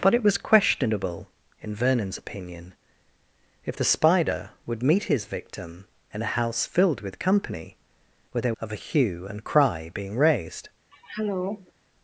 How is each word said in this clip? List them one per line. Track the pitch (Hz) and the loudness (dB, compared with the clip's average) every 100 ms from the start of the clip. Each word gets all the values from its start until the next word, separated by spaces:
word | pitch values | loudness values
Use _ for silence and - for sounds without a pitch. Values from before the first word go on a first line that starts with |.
But | 190 | 4
it | 240 | 4
was | 208 - | 2 0
questionable, | - 214 - - 113 107 95 87 92 _ _ _ | 4 4 4 0 0 0 -2 -6 -12 _ _ _
in | 107 | -10
Vernon's | 104 127 127 98 - | -2 2 2 -2 -6
opinion, | - 104 90 87 90 _ _ _ _ _ _ _ _ _ | -10 -10 -10 -10 -14 _ _ _ _ _ _ _ _ _
if | - | -10
The | - | -2
Spider | 123 - 160 185 131 82 95 - | -2 4 4 4 2 -2 -6 -12
would | - 113 | -6 0
meet | 127 190 | 2 2
his | - 131 | 2 -2
victim | - 95 - - 85 87 - _ _ | 0 -8 -8 -10 -10 -12 -18 _ _
in | 107 | -6
a | 110 | -4
house | - 117 - | -2 -2 -4
filled | - - 190 135 | -2 2 2 2
with | 101 - | -6 -4
company, | 185 202 - 85 82 _ _ _ _ _ _ | 2 2 0 -8 -10 _ _ _ _ _ _
where | 123 | -2
there | 117 113 | -2 -2
of | 107 | -6
a | 107 | -8
hue | - 156 113 87 95 | -2 2 2 0 -8
and | 107 | -10
cry | - 151 135 82 80 | 2 4 4 0 -8
being | 92 98 110 | -8 -6 2
raised. | 156 120 82 - - _ _ _ - - 214 185 185 - - _ _ _ | 2 2 -4 -12 -16 _ _ _ -12 -6 -4 -2 -4 -6 -12 _ _ _